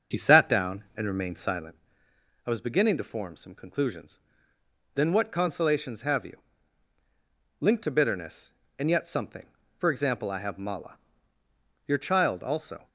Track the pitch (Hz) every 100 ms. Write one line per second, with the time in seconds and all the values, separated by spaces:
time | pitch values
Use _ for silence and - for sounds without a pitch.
0 | _ 107 - 156 - 110 92 107 - -
1 | 107 95 90 87 - 90 80 - _ _
2 | _ _ _ _ - 113 120 151 220 151
3 | 101 113 92 82 - 90 90 - 139 87
4 | - - _ _ _ _ _ _ _ 139
5 | 156 190 220 175 180 - 160 151 - 110
6 | 143 139 - - _ _ _ _ _ _
7 | _ _ _ _ _ _ 160 226 156 135
8 | 127 95 82 - - _ _ - 151 170
9 | - 143 104 92 - _ _ _ 175 127
10 | 139 120 107 95 101 92 101 92 - -
11 | _ _ _ _ _ _ _ _ - 143
12 | - 190 156 90 - 156 - - -